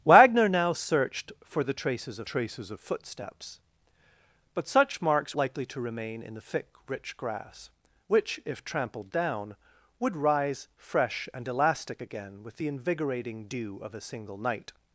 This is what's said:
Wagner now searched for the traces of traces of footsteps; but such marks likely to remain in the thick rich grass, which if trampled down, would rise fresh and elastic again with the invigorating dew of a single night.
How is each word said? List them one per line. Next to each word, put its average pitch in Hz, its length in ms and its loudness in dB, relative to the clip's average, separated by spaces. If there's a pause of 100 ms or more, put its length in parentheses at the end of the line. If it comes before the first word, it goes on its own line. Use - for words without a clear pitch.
Wagner 226 460 10
now 175 240 2
searched - 580 -2 (140)
for - 180 -2
the 131 120 -2
traces 123 420 -4
of 110 100 -10
traces 110 440 -6
of 101 100 -10
footsteps; - 800 -10 (960)
but - 160 -6
such - 320 2
marks 151 340 0
likely 135 300 -2
to - 160 -10
remain 113 420 -8
in 110 120 -14
the 113 60 -12
thick - 280 -6 (180)
rich - 300 -10
grass, - 540 -8 (360)
which 214 380 0
if - 180 -8
trampled 117 480 -6
down, 113 460 -4 (420)
would 240 160 -2
rise 143 640 0
fresh - 580 -2
and 127 140 -8
elastic 139 540 0
again 101 420 -12
with 110 140 -16
the 160 100 -4
invigorating 127 800 -4
dew 104 340 -8
of 107 140 -12
a 104 60 -10
single 104 360 -12
night. 107 360 -6 (220)